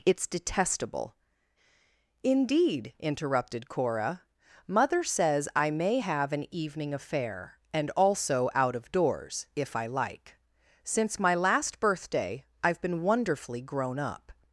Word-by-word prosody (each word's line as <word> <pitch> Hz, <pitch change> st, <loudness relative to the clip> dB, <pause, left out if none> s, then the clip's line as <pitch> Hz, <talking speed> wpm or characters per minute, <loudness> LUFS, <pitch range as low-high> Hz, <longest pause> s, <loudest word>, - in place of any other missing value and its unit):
It's 185 Hz, -, +4 dB
detestable" 180 Hz, +1 st, -1 dB, 1.1 s
"Indeed," 270 Hz, +6 st, +3 dB
interrupted 135 Hz, -6 st, -2 dB
Cora, 130 Hz, +7 st, -2 dB, 0.4 s
"mother 275 Hz, -, +4 dB
says 150 Hz, -, +2 dB
I 150 Hz, +1 st, +4 dB
may 185 Hz, +11 st, +1 dB
have 150 Hz, -, 0 dB
an 145 Hz, 0 st, -2 dB
evening 155 Hz, -3 st, -5 dB
affair, 120 Hz, -, -5 dB
and 150 Hz, -2 st, -1 dB
also 180 Hz, -10 st, +3 dB
out 130 Hz, -2 st, +3 dB
of 120 Hz, -1 st, -8 dB
doors, 185 Hz, -2 st, 0 dB
if 140 Hz, -5 st, -4 dB
I 115 Hz, 0 st, -2 dB
like. 130 Hz, +3 st, -5 dB, 0.5 s
Since 220 Hz, -1 st, 0 dB
my 180 Hz, -2 st, +5 dB
last 190 Hz, -, +2 dB
birthday 190 Hz, -, 0 dB, 0.2 s
I've 170 Hz, -1 st, +3 dB
been 175 Hz, -2 st, -2 dB
wonderfully 165 Hz, -, 0 dB
grown 135 Hz, -1 st, -4 dB
up." 145 Hz, -, -6 dB
155 Hz, 125 wpm, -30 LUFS, 135-190 Hz, 1.1 s, my